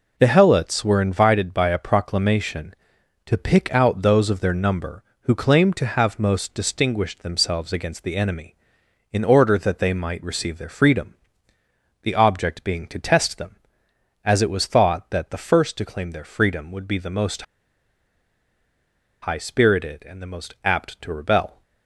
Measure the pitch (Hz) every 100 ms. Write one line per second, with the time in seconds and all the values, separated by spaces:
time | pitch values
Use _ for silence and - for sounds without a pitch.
0 | _ _ 123 147 196 95 - - 104 101
1 | 95 90 107 107 90 92 90 87 - 104
2 | - 101 98 107 - 80 82 _ _ _
3 | _ _ - 110 - 185 - 127 123 95
4 | 104 107 104 95 92 90 101 92 76 -
5 | _ _ - 117 - 147 190 - 120 -
6 | 113 - 101 95 - - - - 131 107
7 | 90 - 87 87 - 85 80 92 82 80
8 | 92 85 101 82 - _ _ _ _ _
9 | _ 101 101 135 117 101 104 90 92 92
10 | 85 87 87 - 87 80 78 - 143 113
11 | - _ _ _ _ _ _ _ _ _
12 | 113 101 110 92 87 - - 85 80 82
13 | - 165 - - - _ _ _ _ _
14 | _ _ 107 101 107 95 - 123 95 82
15 | _ 92 80 92 - 170 156 - 98 -
16 | 87 80 - - 104 85 78 95 98 98
17 | 87 98 104 - - _ _ _ _ _
18 | _ _ _ _ _ _ _ _ _ _
19 | _ _ - 82 - - 113 95 78 76
20 | - 95 90 90 - - 98 85 - -
21 | - 76 76 104 - _ _ _